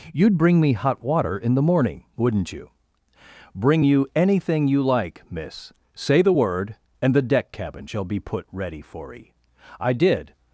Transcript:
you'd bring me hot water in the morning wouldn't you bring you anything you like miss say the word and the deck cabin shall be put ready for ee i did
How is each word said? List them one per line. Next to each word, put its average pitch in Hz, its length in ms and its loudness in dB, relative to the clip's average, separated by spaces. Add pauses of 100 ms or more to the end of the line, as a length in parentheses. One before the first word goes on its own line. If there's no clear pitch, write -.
(120)
you'd 190 240 4
bring 170 220 4
me 151 140 4
hot 123 300 -2
water 113 340 -2
in 117 180 0
the 135 60 2
morning 156 440 0 (120)
wouldn't 110 340 0
you 76 200 -16 (840)
bring 143 300 2
you 139 320 4
anything 170 520 2
you 139 140 2
like 123 480 -2
miss - 440 -12 (200)
say 147 280 2
the 190 100 4
word 104 460 0 (260)
and 127 140 2
the 143 60 4
deck 127 280 -2
cabin - 380 -12
shall 104 180 -6
be 95 160 -4
put - 320 -8
ready 90 300 -8
for 78 320 -16
ee 120 200 -20 (460)
i 127 140 -2
did 120 400 -2 (220)